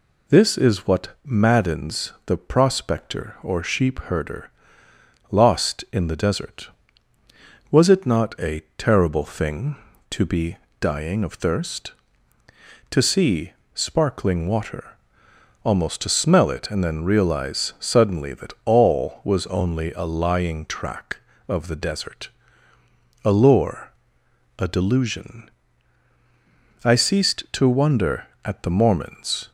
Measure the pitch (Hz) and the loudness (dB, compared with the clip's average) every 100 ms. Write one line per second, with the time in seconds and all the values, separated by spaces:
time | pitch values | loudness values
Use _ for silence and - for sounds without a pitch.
0 | _ _ _ 156 220 - 127 104 - 92 | _ _ _ 4 4 2 2 2 0 0
1 | - - - 110 110 120 90 78 78 - | -2 -20 -4 2 4 4 2 -4 -6 -8
2 | - - - 90 _ 123 131 - - 82 | -10 -12 -6 -6 _ 2 2 0 -6 -6
3 | _ - 110 - - 90 80 - 131 127 | _ -10 -10 -12 -6 -4 -4 -2 -2 -2
4 | - 82 73 - - _ _ _ _ _ | -4 -4 -4 -12 -14 _ _ _ _ _
5 | _ _ _ 98 117 85 - - - - | _ _ _ 4 4 4 -4 -8 -6 -4
6 | 85 80 101 98 - - - _ _ _ | -2 -2 -2 -2 -8 -16 -20 _ _ _
7 | _ _ _ _ - - _ 147 170 190 | _ _ _ _ -20 -20 _ 4 8 6
8 | 131 113 110 - 85 78 _ - - 104 | 4 0 0 -4 -6 -6 _ -4 2 4
9 | 85 78 76 - 78 76 139 143 - _ | 4 0 -4 -4 -4 -2 -8 -8 -18 _
10 | _ - 95 85 82 87 _ _ 90 73 | _ -4 -2 0 -4 -8 _ _ -4 -4
11 | 78 101 98 - 90 85 175 - - _ | -4 -4 -6 -4 -4 -2 -6 -12 -14 _
12 | _ _ _ _ _ _ - - _ 139 | _ _ _ _ _ _ -20 -20 _ -2
13 | - 190 160 85 80 _ _ - - - | 0 0 0 -2 -6 _ _ -10 -4 0
14 | 151 - 101 87 85 110 104 - - _ | -2 -2 -2 -2 -2 -4 -6 -14 -16 _
15 | _ _ _ _ _ _ 113 95 80 - | _ _ _ _ _ _ 0 0 0 -6
16 | 92 - 156 180 87 65 - 104 87 78 | -4 -2 4 4 4 -2 -6 -4 -2 -2
17 | 87 104 90 76 67 - - - - 123 | 0 2 2 -2 -6 -6 -8 -8 0 2
18 | 110 85 71 65 - - - 117 107 69 | 2 0 -8 -12 -16 -10 2 4 4 2
19 | 69 - - 95 - 92 90 80 80 - | -4 -8 -2 -2 -2 -2 -2 -2 -6 -6
20 | 85 82 85 90 87 78 78 - 69 57 | -6 -2 0 0 -2 -6 -8 -10 -8 -10
21 | _ - _ _ - 87 82 78 87 78 | _ -16 _ _ -6 -6 -6 -6 -6 -8
22 | - - - _ _ _ _ _ _ _ | -12 -14 -18 _ _ _ _ _ _ _
23 | _ _ 107 101 131 113 - - - _ | _ _ 2 6 6 6 2 -8 -18 _
24 | _ _ _ _ _ - 90 95 95 131 | _ _ _ _ _ -6 -4 0 0 0
25 | 120 - - 113 - _ _ _ _ _ | -2 -6 -12 -20 -20 _ _ _ _ _
26 | _ _ _ _ _ _ _ _ 120 120 | _ _ _ _ _ _ _ _ 2 2
27 | - 196 196 - - - 131 123 151 127 | 4 2 0 -4 -10 2 2 4 2 2
28 | 82 62 - _ - 95 90 90 113 85 | 0 -2 -8 _ -10 -6 -2 2 4 2
29 | - - - - - | -2 -12 -10 -8 -8